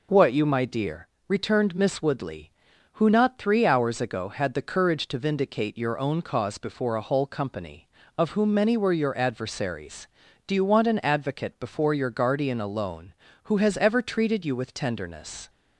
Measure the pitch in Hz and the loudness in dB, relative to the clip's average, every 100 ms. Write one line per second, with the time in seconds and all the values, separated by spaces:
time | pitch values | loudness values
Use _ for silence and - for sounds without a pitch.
0 | _ 196 151 135 151 135 127 117 95 78 | _ 6 6 4 2 2 0 -2 -4 -6
1 | - _ _ 196 - 214 208 175 196 - | -16 _ _ -2 2 2 2 2 0 2
2 | 156 131 87 78 76 _ _ _ _ - | 0 0 -4 -10 -16 _ _ _ _ 2
3 | 220 220 254 - 202 220 208 127 117 117 | 4 6 4 0 0 4 4 4 2 -2
4 | 120 95 92 - 139 139 - 185 180 156 | -4 -4 -6 -2 -2 -2 -4 0 2 0
5 | - 131 151 151 135 - 107 110 117 117 | -4 -4 -2 -2 -4 -2 -4 -2 -4 -2
6 | 139 160 - 127 104 - 110 - 123 113 | -2 -2 -2 -2 -2 -4 -12 -4 -2 -2
7 | 104 135 139 - 139 107 82 73 _ _ | 0 -2 -2 -4 -6 -6 -12 -16 _ _
8 | - - 165 202 214 208 214 233 196 170 | -12 -2 -2 0 0 2 2 2 0 0
9 | 143 127 127 113 110 - 98 78 76 - | 0 0 -2 -2 -10 -4 -6 -6 -12 -18
10 | - _ - _ - 196 190 214 226 220 | -20 _ -20 _ -4 0 4 4 4 0
11 | 139 147 143 - 107 _ - - 151 151 | 0 0 -2 -6 -8 _ -10 0 0 2
12 | 127 113 123 143 143 117 104 107 98 82 | -2 0 0 0 -2 -2 -4 -4 -4 -8
13 | 90 _ - _ - 208 214 190 208 240 | -16 _ -20 _ -4 2 2 2 2 2
14 | - - 220 220 160 123 127 - 135 107 | -2 0 0 0 -2 -4 -4 -4 -4 -4
15 | 90 78 - - - _ _ | -6 -10 -14 -16 -18 _ _